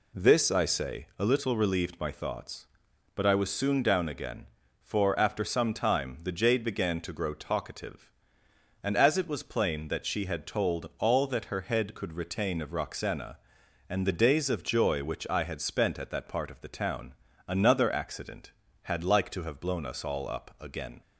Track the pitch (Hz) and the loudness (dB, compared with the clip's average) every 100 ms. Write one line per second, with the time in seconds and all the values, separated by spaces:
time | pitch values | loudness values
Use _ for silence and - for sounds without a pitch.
0 | _ 101 101 160 - 95 82 - 69 57 | _ 4 6 6 6 2 2 0 -4 -6
1 | - - 101 131 131 113 104 95 85 - | -12 -2 0 2 0 0 2 2 0 -2
2 | 76 - 71 60 - - - _ _ _ | -6 -4 -6 -6 -10 -16 -16 _ _ _
3 | _ - 98 98 98 - 139 139 110 92 | _ 0 4 4 2 0 0 2 4 2
4 | 82 67 64 57 58 _ _ _ _ 107 | 2 -4 -8 -8 -16 _ _ _ _ 2
5 | 98 92 104 - 104 127 117 107 113 85 | 4 4 2 0 -2 0 0 0 0 0
6 | 67 65 85 87 117 123 113 98 90 85 | -2 -6 -6 2 4 4 0 0 0 -2
7 | - 82 80 76 - 107 - - 104 - | -4 -4 -4 -4 -4 -4 -4 -12 -12 -14
8 | - _ _ _ _ _ _ _ 101 101 | -20 _ _ _ _ _ _ _ -2 4
9 | 143 170 175 147 - 120 95 78 78 80 | 4 4 -4 -6 -4 0 0 0 -4 -4
10 | - 104 92 85 - 110 95 85 82 _ | -4 -6 -4 -4 -4 -2 0 0 -6 _
11 | 110 127 139 120 - 95 90 113 101 - | 2 2 2 -4 -4 -6 -2 -2 -2 -6
12 | 92 80 82 - 101 85 73 82 73 - | -8 -6 -6 -4 -2 -2 -2 -4 -4 -4
13 | 104 80 55 - _ _ _ _ _ 95 | -4 -4 -8 -14 _ _ _ _ _ 0
14 | 95 85 117 156 139 104 - 113 101 73 | 0 6 6 6 2 -2 0 2 4 2
15 | 73 76 - 90 82 78 - - 110 76 | -2 -6 -2 -2 -2 -6 -4 0 0 0
16 | 69 76 - 87 73 71 73 - 101 65 | -6 -6 -4 -6 -6 -10 -14 -6 -4 -4
17 | 62 - _ _ - 95 107 139 117 73 | -10 -18 _ _ -2 4 6 6 2 0
18 | 78 - - 53 - _ _ _ - 85 | -4 -10 -10 -12 -16 _ _ _ -6 -2
19 | 90 104 - 95 82 71 90 90 67 - | 4 4 2 -6 -6 -4 -2 -2 -4 -6
20 | 73 71 65 62 - - 73 76 62 62 | -4 -4 -4 -6 -10 -14 -10 -8 -10 -12
21 | _ | _